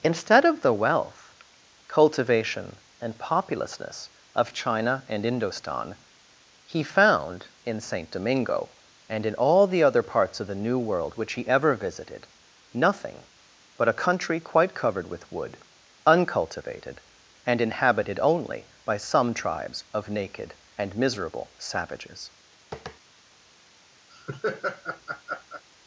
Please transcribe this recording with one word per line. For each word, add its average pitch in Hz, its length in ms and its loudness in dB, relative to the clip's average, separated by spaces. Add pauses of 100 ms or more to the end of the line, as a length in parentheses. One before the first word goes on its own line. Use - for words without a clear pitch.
Instead 214 420 4
of 330 160 2
the 127 120 4
wealth, 117 640 -2 (520)
cultivation, 117 880 2 (260)
and 113 180 -8
populousness - 880 -4 (260)
of 120 160 2
China 120 560 -2
and 104 160 -4
Indostan, 92 680 -4 (720)
he 160 160 -4
found, 98 680 2 (200)
in 110 120 -4
Saint 90 300 -8
Domingo, 117 600 -2 (380)
and 110 200 -4
in 107 80 -2
all 175 320 6
the 180 160 2
other 123 180 6
parts 107 380 0
of 101 80 -6
the 98 140 -6
new 123 180 0
world 90 360 -2
which 110 180 -6
he 120 140 -6
ever 135 280 4
visited, - 520 -10 (460)
nothing 160 440 0 (600)
but 113 120 4
a 110 100 0
country 175 400 0
quite 165 340 2
covered 92 380 -2
with - 220 -12
wood, 82 240 -6 (500)
uncultivated, 131 960 2 (440)
and 120 160 2
inhabited 110 600 2
only 151 440 0 (180)
by 107 120 0
some 120 360 2
tribes 80 500 -6 (100)
of 104 160 -4
naked 98 460 -6 (220)
and 98 180 -4
miserable 104 640 -2
savages. - 720 -8 (3500)